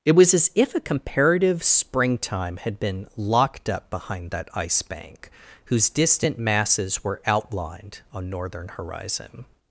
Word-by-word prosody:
It 155 Hz, -, +5 dB
was 180 Hz, +1 st, +9 dB
as 180 Hz, -1 st, +5 dB
if 235 Hz, +6 st, +3 dB
a 340 Hz, -, -1 dB
comparative 170 Hz, -, +1 dB
springtime 115 Hz, -8 st, +1 dB
had 105 Hz, +2 st, -8 dB
been 100 Hz, -1 st, -5 dB
locked 110 Hz, +3 st, 0 dB
up -, -, -6 dB
behind 85 Hz, -3 st, -9 dB
that -, -, -7 dB
Ice -, -, +1 dB
Bank, -, -, -15 dB, 0.4 s
whose 115 Hz, -4 st, +3 dB
distant 160 Hz, -3 st, +2 dB
masses 105 Hz, -3 st, +1 dB
were 100 Hz, -1 st, -5 dB
outlined 100 Hz, -3 st, -4 dB
on 95 Hz, -2 st, -10 dB
northern 90 Hz, -1 st, -9 dB
horizon. -, -, -9 dB
110 Hz, 140 wpm, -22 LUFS, 95-155 Hz, 0.4 s, was